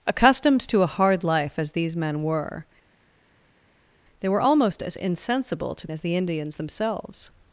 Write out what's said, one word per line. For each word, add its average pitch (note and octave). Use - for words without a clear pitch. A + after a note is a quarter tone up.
Accustomed C4
to G#3
a F3+
hard F#3+
life D#3+
as D3+
these E3
men D3+
were, D#3
they F#3+
were G3
almost C4
as -
insensible -
to -
as D#3+
the E3+
Indians D#3+
themselves. -